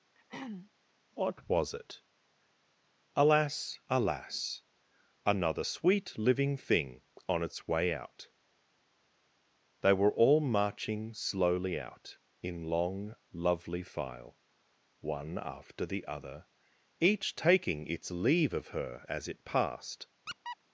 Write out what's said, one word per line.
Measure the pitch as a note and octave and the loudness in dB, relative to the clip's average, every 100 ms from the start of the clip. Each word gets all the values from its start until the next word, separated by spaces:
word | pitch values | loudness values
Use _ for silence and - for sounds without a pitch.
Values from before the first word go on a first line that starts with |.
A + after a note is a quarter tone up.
| _ _ _ C4 C4 F#3+ G3+ _ _ _ _ | _ _ _ -12 -10 -12 -14 _ _ _ _
What | - G3+ - - | -4 -4 -4 2
was | F2 D2+ | 2 2
it? | - - - _ _ _ _ _ _ _ _ _ _ _ | -6 -12 -20 _ _ _ _ _ _ _ _ _ _ _
Alas! | - D3 D3+ D3 - - - _ | 4 6 6 2 -4 -10 -14 _
alas! | C3 G2 C#2 - - - - _ _ _ _ _ _ - | 2 2 -2 -8 -10 -8 -10 _ _ _ _ _ _ 0
another | G#2 E2+ D#2 | 4 2 2
sweet | D2+ - F3 G3+ - - | -4 2 2 2 0 0
living | A2 B2 C#3 | 2 4 2
thing | C#3 - G2 C2+ B1 _ - - | -2 2 2 2 -12 _ -12 -2
on | E2+ | 0
its | E2+ - - | 0 -6 -2
way | E2 F2 | 0 2
out. | D2+ - - - _ _ _ _ _ _ _ _ _ _ _ _ _ _ _ | -2 -8 -18 -20 _ _ _ _ _ _ _ _ _ _ _ _ _ _ _
They | G2 | 2
were | F#2+ G2+ | 6 4
all | - A#2+ D3+ | 6 6 6
marching | D3 G#2 G#2 - - G#2+ A2 | 4 2 2 -2 -6 -4 -6
slowly | A2 - F#2+ F2+ F2+ F#2 D#2+ | -8 -6 2 2 2 0 -4
out | A#1+ - - - _ _ | -6 -14 -20 -20 _ _
in | F2+ E2+ | -8 -6
long | D#2+ E2 F2+ F#2+ G#2 A2+ _ | -2 0 0 -2 -8 -12 _
lovely | E2+ E2+ F2 E2+ F2 | 0 0 0 -2 -8
file, | F#2 - C2+ B1 A#1+ _ _ _ _ _ _ _ | -6 -6 -6 -8 -16 _ _ _ _ _ _ _
one | D2 D2 D2+ F2 | -6 -6 -6 -6
after | C#2+ C#2 - - | -6 -10 -14 -6
the | F2 G2 | -4 -4
other, | - D2 C2+ D2 - _ _ _ _ _ | -6 -8 -10 -14 -18 _ _ _ _ _
each | F3+ G#3 - | 2 2 -4
taking | - D#3+ F#3 - D2+ D2 | 0 2 4 2 -4 -4
its | E2 - | -6 -4
leave | F2 G#2+ F3 C3+ | 0 2 4 2
of | E2+ - | 0 -4
her | D#2+ C2+ B1 - | -6 -6 -8 -8
as | D2+ D#2+ | -6 -6
it | D#2 | -10
passed! | - C3+ F2 A#1+ - - - _ - - A#5+ A#5+ _ | -4 0 0 -4 -12 -14 -18 _ -14 -12 -12 -12 _